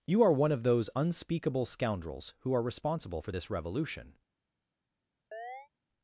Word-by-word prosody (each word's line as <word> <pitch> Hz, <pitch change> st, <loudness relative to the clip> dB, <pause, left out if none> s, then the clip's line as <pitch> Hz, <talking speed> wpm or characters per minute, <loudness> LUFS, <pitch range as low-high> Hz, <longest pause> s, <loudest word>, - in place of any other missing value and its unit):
You 205 Hz, +9 st, +7 dB
are 205 Hz, -, +8 dB
one 150 Hz, +2 st, +4 dB
of 135 Hz, -6 st, -1 dB
those 120 Hz, -3 st, +4 dB
unspeakable 155 Hz, -3 st, 0 dB
scoundrels 100 Hz, -11 st, -3 dB
who 130 Hz, 0 st, -2 dB
are 120 Hz, -, +3 dB
responsible 150 Hz, +7 st, -3 dB
for -, -, -7 dB
this -, -, -5 dB
revolution." -, -, -5 dB
130 Hz, 130 wpm, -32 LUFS, 120-160 Hz, -, are